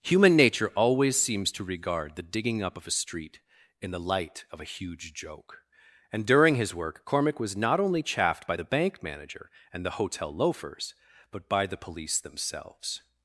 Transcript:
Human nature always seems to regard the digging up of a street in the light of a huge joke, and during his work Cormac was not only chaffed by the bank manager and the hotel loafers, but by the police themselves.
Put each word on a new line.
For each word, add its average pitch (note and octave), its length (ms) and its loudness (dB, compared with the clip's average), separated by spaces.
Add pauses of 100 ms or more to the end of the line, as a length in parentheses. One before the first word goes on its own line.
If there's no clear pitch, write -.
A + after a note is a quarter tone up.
Human F#3 320 8
nature A#2 340 6
always B2+ 500 4
seems G2 320 0
to - 120 -8
regard E2+ 520 -4
the F2 80 -8
digging A2 400 -2
up F2+ 120 -4
of F2+ 120 -14
a E2 40 -6
street - 480 -6 (420)
in G2 100 -8
the F2+ 80 -6
light F2+ 520 -4
of D#2+ 80 -14
a D#2+ 60 -10
huge E2 480 -10
joke, - 500 -16 (480)
and G#2+ 140 -4
during D3 300 6
his G#2 180 -2
work E2 320 -8
Cormac D3 340 0
was G2+ 160 -4
not A2+ 240 2
only F#3 220 0
chaffed - 480 0
by F2 80 0
the E2+ 100 -6
bank D#3+ 400 -2
manager D2 480 -12 (220)
and F2+ 140 -8
the F2 60 -2
hotel F2 420 -4
loafers, - 600 -2 (360)
but F#2+ 160 -12
by G2 180 2
the F#2+ 120 -8
police D#2+ 420 -6
themselves. - 840 -10 (220)